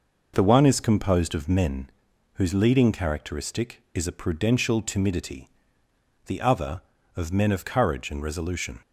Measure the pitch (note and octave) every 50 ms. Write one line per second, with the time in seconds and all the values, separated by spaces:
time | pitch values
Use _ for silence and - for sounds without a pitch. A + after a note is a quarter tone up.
0 | _ _ _ _ _ _ - - G2 G2 A2+ C3 D3 C#3 B2 - - - G#2+ G2
1 | - G#2 F#2 F2 E2+ - - E2+ C#2+ D#2+ F#2 F#2+ F#2 D2+ C2+ C2 C2 - _ _
2 | _ _ _ _ _ _ _ - G2 E2 G2 F#2+ G#2 A#2 B2+ C3 B2 A2+ G2 -
3 | F#2+ D#2 D2+ D2 - - D#2+ D2 - - - - E2 - - _ _ _ _ F#2+
4 | D#2+ E2+ - - - F#2+ E2+ D#2 G#2 A2 B2 A#2+ - - A2+ A2+ - - - G2+
5 | F#2+ G2+ F2 E2+ - - C#2 C2 C2 _ _ _ _ _ _ _ _ _ _ _
6 | _ _ _ _ _ - F#2+ - - B2 B2+ - D2+ C2+ D#2 F#2+ _ _ _ _
7 | _ _ _ - E2+ D#2+ F#2 G2 G#2 G#2+ G2+ F#2 - - - C3 A#2+ F2 C#2+ B1+
8 | - - D2 C#2+ D2+ D#2 D2 F2 E2 F2 F2+ E2+ - - A#1+ A1+ _ _